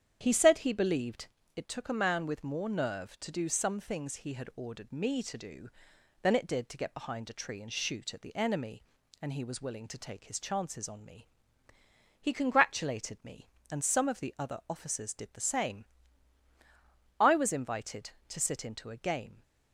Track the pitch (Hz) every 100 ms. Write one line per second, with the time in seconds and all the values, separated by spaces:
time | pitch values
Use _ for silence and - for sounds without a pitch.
0 | _ _ 254 240 320 330 262 208 190 156
1 | 120 110 - _ _ - - - - 226
2 | 190 170 156 147 143 147 214 196 127 98
3 | 90 - - 165 165 - 196 202 - 180
4 | 143 - 147 131 131 - 120 113 101 135
5 | 220 277 - 120 107 71 107 - - -
6 | _ _ 185 233 - 135 120 - 127 -
7 | - 117 110 - - 104 107 - - 117
8 | - - - - 226 190 113 - _ _
9 | _ - 147 139 120 123 135 113 110 -
10 | - 104 - - - 196 175 - 107 104
11 | 107 98 - _ _ _ - _ _ _
12 | _ _ - 262 269 269 - - 151 113
13 | - 107 123 - - _ _ 147 - 254
14 | 277 247 135 - 139 135 - 170 151 -
15 | 107 - 104 - - 269 160 101 - _
16 | - _ _ _ _ _ - - _ _
17 | _ _ 233 320 262 147 123 113 - 104
18 | - - _ - - 143 120 107 113 117
19 | 180 151 104 - _ _ _